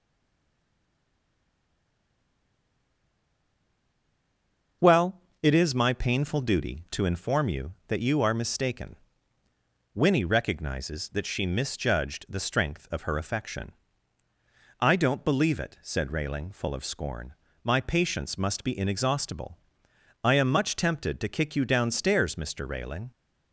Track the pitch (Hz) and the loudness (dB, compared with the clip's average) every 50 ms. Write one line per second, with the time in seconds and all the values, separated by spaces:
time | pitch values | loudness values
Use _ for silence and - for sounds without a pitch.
0 | _ _ _ _ _ _ _ _ _ _ _ _ _ _ _ _ _ _ _ _ | _ _ _ _ _ _ _ _ _ _ _ _ _ _ _ _ _ _ _ _
1 | _ _ _ _ _ _ _ _ _ _ _ _ _ _ _ _ _ _ _ _ | _ _ _ _ _ _ _ _ _ _ _ _ _ _ _ _ _ _ _ _
2 | _ _ _ _ _ _ _ _ _ _ _ _ _ _ _ _ _ _ _ _ | _ _ _ _ _ _ _ _ _ _ _ _ _ _ _ _ _ _ _ _
3 | _ _ _ _ _ _ _ _ _ _ _ _ _ _ _ _ _ _ _ _ | _ _ _ _ _ _ _ _ _ _ _ _ _ _ _ _ _ _ _ _
4 | _ _ _ _ _ _ _ _ _ _ _ _ _ _ _ _ 180 175 165 170 | _ _ _ _ _ _ _ _ _ _ _ _ _ _ _ _ 8 8 8 8
5 | 175 185 - - _ _ _ _ - 151 143 165 175 156 127 127 120 123 127 - | 6 2 -4 -10 _ _ _ _ 4 6 6 6 4 4 2 2 2 2 2 2
6 | - 123 120 131 147 - - 151 127 113 98 85 76 62 65 78 85 _ - - | 0 2 2 2 0 0 -2 -2 2 4 2 2 2 -2 -8 -10 -10 _ -2 0
7 | 101 90 87 85 - - 127 151 151 113 76 67 67 80 98 _ _ - 113 85 | 0 0 0 0 -2 0 0 0 0 0 -2 -4 -6 -8 -12 _ _ -4 -4 -2
8 | 120 127 147 147 117 107 113 117 120 - - - 135 127 120 - - - - - | 0 0 2 2 2 2 2 0 -4 -4 -4 -2 -4 -4 -4 -6 -12 -14 -14 -20
9 | _ _ _ _ _ _ _ _ _ _ _ _ _ _ _ _ _ _ _ 98 | _ _ _ _ _ _ _ _ _ _ _ _ _ _ _ _ _ _ _ 2
10 | 135 196 196 143 92 82 110 117 - - 87 73 80 71 67 65 67 - 76 76 | 2 4 4 2 2 2 2 2 2 0 -4 -4 -4 -6 -6 -6 -8 -8 -8 -10
11 | - - - 101 - - - - 98 90 90 107 139 - - - - 127 104 80 | -10 -6 -6 -6 -4 -4 -4 -2 -2 0 0 -2 -2 -4 -6 -4 0 2 2 2
12 | 69 69 69 - - - 90 95 - - - 120 92 73 76 - - - 82 80 | 0 -2 -6 -12 -12 -8 -8 -6 -6 -2 -2 -2 -2 -2 -6 -12 -10 -8 -8 -6
13 | - - 78 76 78 - - 107 - - - 69 - 78 - _ _ _ _ _ | -4 -4 -4 -4 -4 -4 -6 -6 -6 -8 -10 -10 -10 -12 -16 _ _ _ _ _
14 | _ _ _ _ _ _ _ _ _ _ _ _ _ _ _ _ 117 135 180 185 | _ _ _ _ _ _ _ _ _ _ _ _ _ _ _ _ 4 4 4 4
15 | 170 127 135 - - 156 139 131 156 165 143 87 64 - - _ _ - - 92 | 4 2 2 2 0 0 2 2 2 2 0 -2 -6 -10 -12 _ _ -4 -2 -2
16 | 76 65 78 80 73 69 71 73 78 92 101 - - 78 69 67 - - - - | -2 0 -2 -2 -2 -2 -4 -6 -6 -8 -8 -6 -6 -4 -4 -6 -8 -10 -10 -8
17 | 80 71 62 58 60 64 - _ _ _ _ _ _ 117 123 131 127 - - 170 | -8 -8 -8 -8 -12 -14 -18 _ _ _ _ _ _ 0 0 0 0 0 0 0
18 | 180 - - - 69 - - - 92 98 - - - - - - 95 98 101 95 | 0 0 -2 -6 -6 -6 -4 -2 -2 -2 -2 -2 -4 -6 -4 -2 -2 -2 0 0
19 | 123 131 139 143 - - 92 76 - - - _ _ _ _ _ _ _ _ _ | 0 0 0 -2 -4 -8 -8 -10 -10 -12 -14 _ _ _ _ _ _ _ _ _
20 | _ _ _ _ - 117 135 143 135 127 135 180 208 - - - - 170 165 143 | _ _ _ _ 2 4 4 4 4 4 4 2 2 0 -2 0 0 0 0 0
21 | - 80 69 - - 104 - - 156 147 - 143 131 107 135 123 120 117 113 - | -2 -4 -2 -2 -4 -4 -2 -2 -2 0 0 -2 0 2 2 2 2 2 -2 0
22 | - 190 208 185 110 80 - - 78 - - - 69 65 69 64 60 64 71 87 | 0 2 2 2 2 0 -2 -6 -8 -8 -6 -8 -8 -6 -6 -6 -6 -6 -8 -8
23 | 110 127 _ _ _ _ _ _ _ _ | -8 -10 _ _ _ _ _ _ _ _